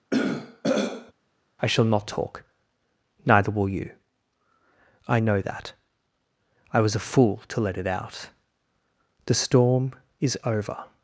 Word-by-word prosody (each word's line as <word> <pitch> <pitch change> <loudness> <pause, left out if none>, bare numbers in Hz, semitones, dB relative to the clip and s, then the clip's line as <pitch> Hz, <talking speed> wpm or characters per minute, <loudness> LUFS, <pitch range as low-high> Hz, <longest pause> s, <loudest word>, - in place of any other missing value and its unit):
I - - +2
shall 120 - +4
not 105 -2 +1
talk - - -6 0.8
neither 100 0 +6
will 100 -2 0
you. 95 -2 -6 1.2
I 120 - +3
know 105 -3 +2
that. - - -9 1.0
I 115 - +4
was 110 0 +2
a 95 - -5
fool 115 -4 +4
to - - -3
let 95 -5 -2
it 95 0 -6
out. 95 0 -6 1.0
The - - +3
storm 130 +1 +4 0.3
is 140 -5 +1
over. 110 -4 -4
110 Hz, 120 wpm, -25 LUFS, 100-120 Hz, 1.2 s, neither